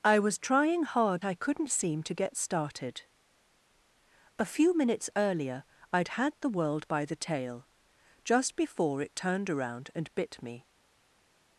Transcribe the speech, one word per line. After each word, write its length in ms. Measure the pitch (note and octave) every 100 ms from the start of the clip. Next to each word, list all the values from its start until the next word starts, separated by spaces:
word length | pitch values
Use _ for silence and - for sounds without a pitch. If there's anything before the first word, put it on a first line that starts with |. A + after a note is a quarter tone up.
I 140 | G#3+ G#3+
was 220 | G#3 -
trying 440 | - C4+ D4+ F4
hard 400 | D4 A#3+ A3 F3+
I 120 | G3+
couldn't 360 | F3+ - C#4+ D4+
seem 320 | - F3+ D#3
to 120 | D#3
get 220 | F3+ F#3+ -
started. 680 | - E3+ D3 - B2+ - - _ _ _ _ _ _ _ _ _ _ _ _ -
A 60 |
few 300 | A3+ - E4
minutes 340 | F4 B3 A3 -
earlier 500 | G3+ G#3 F3 C3+ B2+ - _ -
I'd 160 | F3+ E3+
had 240 | - C#4 -
the 80 | C#4+
world 380 | F#3+ D3+ D3+ -
by 180 | D3+
the 100 | D3
tail 520 | D#3+ - D3 B2+ A#2+ - _ _ _ _ _
just 320 | - A#3+ C4
before 460 | - D#4+ - D#3+ C#3
it 140 | C#3+
turned 340 | - F#3 F#3 G3
around 420 | C#3+ B2 A#2+ C3+
and 200 | - D#3
bit 260 | - E3 -
me. 260 | B2 A#2+ _ _ _ _ _ _ _ _ _